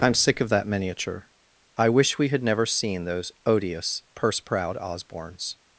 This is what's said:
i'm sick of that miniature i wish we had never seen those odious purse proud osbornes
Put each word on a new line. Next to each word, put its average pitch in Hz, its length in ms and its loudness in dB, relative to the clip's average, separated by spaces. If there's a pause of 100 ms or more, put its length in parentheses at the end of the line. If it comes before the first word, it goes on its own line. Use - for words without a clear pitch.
i'm 120 120 6
sick - 260 2
of 117 80 0
that 101 180 2
miniature 92 640 -4 (480)
i 117 120 4
wish 131 280 4
we 143 120 0
had 135 120 0
never 113 240 2
seen 95 380 -4
those 87 300 -4 (120)
odious 98 580 0 (120)
purse - 240 0
proud 95 380 -4
osbornes 87 840 -10 (200)